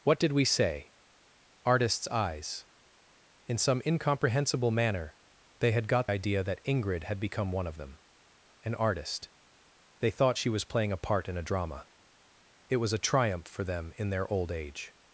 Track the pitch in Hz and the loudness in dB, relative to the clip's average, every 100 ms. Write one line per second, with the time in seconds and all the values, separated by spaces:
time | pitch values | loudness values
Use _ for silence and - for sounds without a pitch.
0 | - 156 160 143 131 - 98 73 - _ | 4 4 4 4 4 4 2 0 -10 _
1 | _ _ _ _ _ - - 127 117 - | _ _ _ _ _ -4 2 2 2 0
2 | - 113 98 78 78 - - _ _ _ | -2 -2 -2 -4 -10 -12 -14 _ _ _
3 | _ - _ _ - 117 - 127 147 165 | _ -20 _ _ -6 0 2 2 0 0
4 | - 139 135 127 143 135 120 113 117 95 | 2 2 2 2 0 2 2 2 2 0
5 | 78 - - - - - 120 113 107 123 | -6 -12 -20 -20 -20 0 2 2 2 0
6 | 123 101 98 98 95 90 - 139 98 87 | 2 -2 0 0 0 -4 -2 0 0 -2
7 | 80 101 101 - 98 92 87 78 69 69 | -4 -4 -4 -2 -2 -2 -4 -6 -12 -14
8 | _ _ _ _ _ - 113 117 110 90 | _ _ _ _ _ -10 -8 0 0 0
9 | 73 - - _ _ - - _ _ _ | -6 -10 -12 _ _ -20 -20 _ _ _
10 | 117 - 135 120 127 107 - 117 104 95 | -2 4 2 2 0 -2 -2 -2 0 -2
11 | - 101 87 87 80 95 85 69 - _ | 0 0 0 -6 -2 -2 -2 -8 -14 _
12 | - _ _ _ _ _ _ 127 113 104 | -20 _ _ _ _ _ _ 0 0 0
13 | - 139 117 90 - - 90 87 82 - | 2 2 2 0 -6 -6 -4 -4 -6 -4
14 | 104 95 98 98 85 82 73 73 - - | -2 -2 0 -2 -2 -4 -6 -10 -14 -18
15 | _ | _